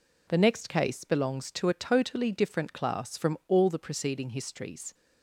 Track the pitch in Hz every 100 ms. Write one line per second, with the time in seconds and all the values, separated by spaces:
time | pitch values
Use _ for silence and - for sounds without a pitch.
0 | _ _ _ 170 214 233 - 170 139 -
1 | - 147 131 135 - - 180 - - 247
2 | 247 247 240 196 202 - 151 - 131 113
3 | 120 - 160 156 _ 185 185 160 - 147
4 | 143 135 131 123 - - 107 - - _
5 | _ _